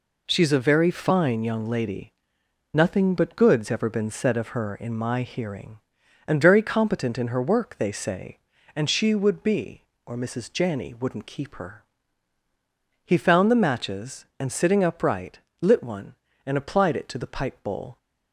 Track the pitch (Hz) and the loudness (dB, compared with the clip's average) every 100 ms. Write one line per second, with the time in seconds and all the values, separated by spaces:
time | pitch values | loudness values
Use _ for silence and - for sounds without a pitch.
0 | _ _ - - 156 143 123 151 175 - | _ _ -4 2 4 4 4 4 2 0
1 | - 185 147 113 113 113 110 117 110 98 | 0 2 2 0 -2 -2 -2 -2 -2 -6
2 | - _ _ _ _ _ _ 151 170 202 | -12 _ _ _ _ _ _ 0 2 2
3 | 190 175 165 - 226 131 107 117 113 113 | 2 2 -2 4 4 4 0 -4 -2 -2
4 | 107 - 131 117 110 127 104 101 117 113 | -4 -2 0 0 -4 -4 -6 -6 -6 -4
5 | 113 123 123 - 107 98 - 107 _ _ | -2 -4 -4 -8 -8 -10 -14 -20 _ _
6 | _ _ - 151 165 208 220 220 220 190 | _ _ -2 6 8 6 4 0 0 0
7 | 127 117 120 127 127 233 - - 104 101 | -2 -2 -2 -2 0 0 -2 -4 -4 -4
8 | - 95 - - _ _ _ - 151 - | -6 -8 -12 -18 _ _ _ -6 -2 0
9 | 220 214 202 170 208 196 101 101 _ _ | 0 2 2 2 -2 -2 -4 -14 _ _
10 | - 120 123 120 107 - 180 143 80 120 | -10 -8 -6 -8 -8 -2 0 -2 -6 -6
11 | 127 - - - 139 - 90 107 _ _ | -6 -6 -12 -10 -10 -10 -14 -16 _ _
12 | _ _ _ _ _ _ _ _ _ _ | _ _ _ _ _ _ _ _ _ _
13 | _ 170 - 170 208 240 175 120 - 98 | _ 2 4 4 4 4 2 0 -4 -8
14 | 123 - _ _ 135 - 175 202 175 - | -10 -16 _ _ -6 0 2 4 2 0
15 | 156 98 92 - _ _ 180 233 120 101 | -2 -2 -8 -18 _ _ 2 2 2 -10
16 | - - _ _ - 139 - 196 190 110 | -12 -20 _ _ -4 -4 0 2 2 0
17 | - - 135 - 131 - 107 95 - - | -6 -10 -8 -6 -6 -6 -8 -8 -10 -16
18 | _ _ _ | _ _ _